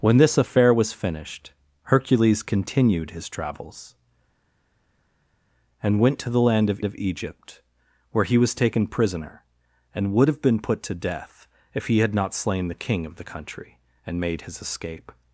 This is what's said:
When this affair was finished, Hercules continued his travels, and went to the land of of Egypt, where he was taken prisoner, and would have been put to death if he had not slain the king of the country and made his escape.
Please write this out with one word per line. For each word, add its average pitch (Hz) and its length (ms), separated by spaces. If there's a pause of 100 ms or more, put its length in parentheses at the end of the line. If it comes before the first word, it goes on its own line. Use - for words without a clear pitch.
When 113 160
this 143 180
affair 123 380
was 113 200
finished, - 580 (320)
Hercules 113 580
continued 98 680
his - 180
travels, - 640 (1900)
and 104 160
went 131 200
to - 100
the 120 100
land 110 300
of 98 160
of 98 160
Egypt, - 640 (480)
where 104 140
he 113 120
was 120 160
taken 113 320
prisoner, 90 580 (480)
and 101 220
would 127 140
have 151 120
been 117 200
put 107 240
to 95 100
death 87 540 (260)
if - 140
he 113 120
had 107 140
not 98 200
slain 92 340
the 85 60
king 90 320
of 80 100
the - 80
country - 560 (260)
and 87 140
made 85 220
his - 180
escape. - 540 (200)